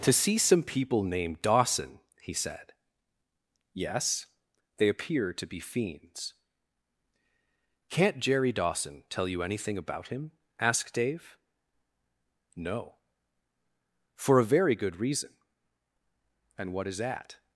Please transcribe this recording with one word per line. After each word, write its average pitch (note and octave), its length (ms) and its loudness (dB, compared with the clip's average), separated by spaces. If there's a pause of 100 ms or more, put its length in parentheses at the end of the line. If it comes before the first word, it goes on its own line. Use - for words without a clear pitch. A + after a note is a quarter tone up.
"To C#3 100 4
see G#3 280 2
some F3+ 240 6
people B2+ 400 0
named F2+ 400 -2
Dawson, G#2+ 560 2 (220)
he F#2 120 -10
said." - 400 -8 (1000)
"Yes, F2+ 520 -4 (520)
they G#2 120 6
appear G#2 440 -2
to - 120 -8
be E2+ 140 -12
fiends." - 760 -8 (1600)
"Can't E3+ 300 2
Jerry C3 320 4
Dawson E2+ 580 -2
tell F#2 180 -2
you F2+ 160 -2
anything G#2 340 -4
about D#2 300 -8
him?" D3 240 -8 (280)
asked A#2 340 0
Dave. C3 440 -2 (1200)
"No." E2+ 420 -8 (1160)
"For C3+ 240 6
a B2 40 6
very C#3+ 320 4
good F#2+ 200 -4
reason." B2 400 -4 (1200)
"And F#2+ 160 -6
what F#2+ 140 -4
is F#2+ 100 -6
that?" - 440 -8 (140)